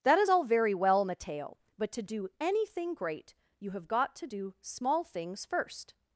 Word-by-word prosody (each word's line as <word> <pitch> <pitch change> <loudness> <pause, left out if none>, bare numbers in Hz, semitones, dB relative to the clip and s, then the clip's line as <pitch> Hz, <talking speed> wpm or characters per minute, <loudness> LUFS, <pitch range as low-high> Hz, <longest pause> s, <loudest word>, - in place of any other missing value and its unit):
"That 290 +7 +8
is 410 -2 +5
all 365 -3 +7
very 230 -2 +4
well, 190 +1 +5
Matteo; 160 -6 -6 0.2
but 215 0 -2
to 235 - -5
do 205 -1 -6
anything 365 0 0
great, 165 - -6 0.2
you 200 -1 -8
have 190 -4 -9
got 245 +5 +2
to 335 - -10
do 195 -4 -7
small 275 +10 0
things 180 - -8
first. 355 - -4
220 Hz, 185 wpm, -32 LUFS, -, 0.2 s, That